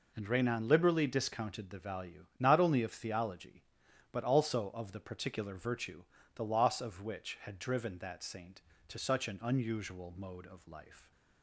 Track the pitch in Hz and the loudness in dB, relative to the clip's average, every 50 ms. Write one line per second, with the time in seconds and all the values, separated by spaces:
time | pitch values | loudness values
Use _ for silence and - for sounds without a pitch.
0 | _ _ _ 113 101 101 120 127 127 123 117 113 110 113 147 165 175 175 170 160 | _ _ _ -8 -2 2 2 4 4 4 2 0 6 6 6 8 8 6 4 4
1 | 151 131 120 135 - - - - 110 104 - - 101 90 101 95 90 101 95 92 | 2 2 2 0 -2 -2 -4 -6 -6 -6 -6 -8 -10 -10 -10 -10 -6 -6 -6 -6
2 | 92 90 82 80 - _ _ _ 127 131 151 156 180 170 151 123 113 107 - - | -6 -8 -12 -16 -20 _ _ _ 6 8 8 8 8 6 6 4 2 0 -4 -6
3 | - 113 107 113 117 107 90 85 - - - - _ _ _ _ _ _ - - | -4 -2 0 0 0 -2 -4 -8 -14 -18 -18 -20 _ _ _ _ _ _ -20 -20
4 | _ _ - 123 120 123 131 151 147 - - 120 104 98 - 117 113 95 95 104 | _ _ -6 -4 2 6 6 6 6 4 0 -2 -2 -2 -6 -8 -8 -8 -10 -12
5 | - - 110 - - - - - 104 101 95 92 - 120 123 - - - 82 76 | -10 -10 -8 -6 -6 -4 -4 -4 -4 -4 -6 -6 -4 -4 -2 -2 -4 -8 -8 -14
6 | 87 _ _ - - _ _ - 113 107 110 110 120 123 - - 123 113 92 87 | -18 _ _ -20 -20 _ _ -6 -4 0 4 6 6 4 4 0 -6 -8 -8 -8
7 | 101 113 101 80 - - - - - 104 101 92 - 127 127 123 110 110 92 87 | -6 -6 -6 -6 -8 -10 -12 -10 -10 -12 -10 -6 -2 -2 -2 0 -2 -4 -6 -6
8 | 95 92 87 - - - - 95 87 87 95 - _ - - _ - - - - | -8 -10 -8 -8 -10 -10 -10 -12 -14 -14 -18 -20 _ -20 -20 _ -20 -14 -12 -6
9 | - - 131 127 - 117 98 90 113 120 131 135 117 110 113 107 98 - 95 90 | 0 0 0 0 0 -6 -6 -4 0 2 2 2 2 0 -2 -2 -4 -8 -10 -10
10 | 90 87 87 95 98 92 90 90 87 - 92 95 - 82 82 76 - - - - | -12 -12 -10 -10 -10 -8 -10 -12 -12 -14 -18 -18 -16 -14 -14 -14 -16 -16 -20 -20
11 | - _ _ _ _ _ _ _ | -20 _ _ _ _ _ _ _